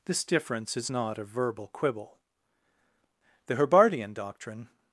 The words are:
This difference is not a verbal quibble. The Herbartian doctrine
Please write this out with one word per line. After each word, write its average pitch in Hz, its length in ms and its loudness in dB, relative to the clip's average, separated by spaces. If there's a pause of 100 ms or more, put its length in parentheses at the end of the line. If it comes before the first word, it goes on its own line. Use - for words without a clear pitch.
This - 180 -2
difference 117 520 -2
is 117 140 -4
not 117 300 -2
a 107 80 -8
verbal 110 420 -4
quibble. 110 500 -4 (1300)
The 123 100 -2
Herbartian 143 560 6
doctrine 110 560 -12 (240)